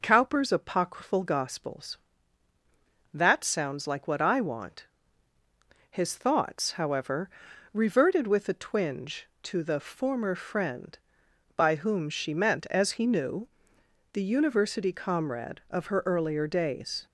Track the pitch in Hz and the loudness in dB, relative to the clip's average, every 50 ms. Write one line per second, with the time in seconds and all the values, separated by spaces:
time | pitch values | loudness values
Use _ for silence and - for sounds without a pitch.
0 | - - 214 233 262 - - 285 277 - - 165 _ - - 190 180 180 - - | 6 8 6 6 6 4 0 0 2 2 0 0 _ 0 0 0 0 0 -4 -18
1 | - - - 190 190 - 156 139 131 127 - - _ - - - - - - _ | -6 -2 -2 -2 0 2 0 0 0 -4 -8 -10 _ -12 -12 -12 -14 -16 -16 _
2 | _ _ _ _ _ _ _ _ _ _ _ _ _ _ _ _ _ _ _ _ | _ _ _ _ _ _ _ _ _ _ _ _ _ _ _ _ _ _ _ _
3 | _ _ - 151 170 185 262 - - - - 170 147 139 139 143 - 151 139 143 | _ _ -2 4 6 6 6 4 2 -2 -2 0 -2 -2 -4 -6 -4 -4 -4 -4
4 | - - 151 139 151 175 240 269 226 156 117 113 98 - _ - - _ _ _ | -2 -4 -2 2 2 2 2 2 0 -2 -4 -6 -8 -10 _ -16 -20 _ _ _
5 | _ _ _ _ _ _ _ _ _ _ _ _ _ _ - _ _ _ - - | _ _ _ _ _ _ _ _ _ _ _ _ _ _ -20 _ _ _ -4 -4
6 | 175 - - - - 247 302 294 - - - - - - - - 165 147 143 135 | -4 -4 -4 -2 0 2 2 2 0 -2 -6 -6 -6 -6 -4 -2 -2 0 0 -2
7 | 131 - 135 151 190 - - - - - - - - - - 208 226 214 - 247 | -2 -2 -4 -4 -4 -8 -12 -20 -20 -20 -20 -20 -20 -8 -2 0 0 4 4 6
8 | 285 370 392 349 247 202 208 202 - - 185 _ - - - 214 185 147 131 - | 4 6 4 2 2 2 0 0 2 -2 -6 _ -6 -2 -2 0 0 0 -4 -6
9 | 127 - - - - _ _ _ - - - 175 156 165 151 143 - - - - | -8 -10 -10 -12 -12 _ _ _ -12 -4 -4 -4 -2 0 -2 -2 -4 -8 -8 -4
10 | 262 262 269 247 220 196 180 180 - - - 214 185 151 123 - - - - - | -2 -2 0 0 0 -2 -2 -4 -6 -4 -2 -2 -2 -2 -4 -6 -10 -16 -20 -20
11 | _ _ _ _ _ _ _ _ _ _ _ - 165 156 160 147 160 220 214 185 | _ _ _ _ _ _ _ _ _ _ _ 4 4 4 4 2 0 -2 0 0
12 | 156 147 - - - 160 151 165 202 220 160 165 - - - 185 208 - - - | -2 -4 -4 -6 -4 -4 0 2 2 2 2 0 -2 -2 2 2 2 2 0 0
13 | 226 240 233 170 135 127 - 180 233 _ _ _ _ _ _ _ _ _ _ _ | 0 2 2 2 0 0 -4 -6 -8 _ _ _ _ _ _ _ _ _ _ _
14 | _ _ - 202 190 190 226 277 311 302 247 208 208 208 - 220 185 190 180 - | _ _ -6 -4 -2 0 2 2 2 2 4 2 2 2 -2 -2 -2 -2 -4 -4
15 | - 196 180 170 160 147 123 117 117 - - - _ - - 180 - - 202 190 | -4 -2 0 0 0 -2 -4 -6 -6 -10 -10 -12 _ -4 -4 -4 -2 0 -2 0
16 | - 190 180 170 160 156 151 151 151 151 185 180 170 147 127 - 135 - - - | 2 2 0 0 0 0 0 -2 -2 0 2 0 2 0 -2 -4 -8 -8 -10 -10
17 | - _ | -10 _